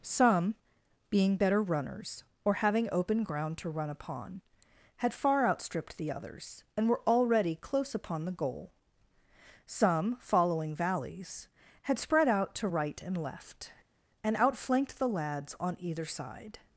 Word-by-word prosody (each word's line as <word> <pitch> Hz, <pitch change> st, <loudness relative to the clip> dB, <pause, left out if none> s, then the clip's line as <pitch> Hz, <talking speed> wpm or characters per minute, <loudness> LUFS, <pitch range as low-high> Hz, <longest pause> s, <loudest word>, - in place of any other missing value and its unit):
Some, 220 Hz, -5 st, +4 dB, 0.6 s
being 195 Hz, -1 st, +4 dB
better 200 Hz, +1 st, +4 dB
runners, 175 Hz, +2 st, -4 dB, 0.2 s
or 205 Hz, 0 st, +3 dB
having 215 Hz, +1 st, +2 dB
open 215 Hz, +6 st, +1 dB
ground 155 Hz, -3 st, -4 dB
to 170 Hz, -, -6 dB
run 155 Hz, -1 st, -4 dB
upon, 185 Hz, +6 st, -9 dB, 0.6 s
had 245 Hz, -1 st, 0 dB
far 275 Hz, -2 st, +3 dB
outstripped -, -, -3 dB
the -, -, -4 dB
others, -, -, -11 dB
and 220 Hz, +1 st, +2 dB
were 240 Hz, -, +2 dB
already 230 Hz, -7 st, +4 dB
close 275 Hz, +10 st, -3 dB
upon 165 Hz, -7 st, -5 dB
the 180 Hz, -, -3 dB
goal; 185 Hz, -, -5 dB, 1.0 s
some, 210 Hz, +3 st, +2 dB
following 160 Hz, -3 st, +2 dB
valleys, 180 Hz, +2 st, -4 dB, 0.3 s
had 270 Hz, -4 st, 0 dB
spread 315 Hz, -1 st, +4 dB
out 195 Hz, -5 st, +2 dB
to 215 Hz, -, -1 dB
right 155 Hz, -6 st, -2 dB
and 185 Hz, 0 st, -4 dB
left, 160 Hz, -, -9 dB, 0.5 s
and 215 Hz, 0 st, +1 dB
outflanked 255 Hz, +3 st, +2 dB
the 260 Hz, -, +1 dB
lads 150 Hz, -8 st, -4 dB
on 180 Hz, 0 st, -3 dB
either 165 Hz, -2 st, -5 dB
side. 215 Hz, +7 st, -9 dB
195 Hz, 145 wpm, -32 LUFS, 165-230 Hz, 1.0 s, Some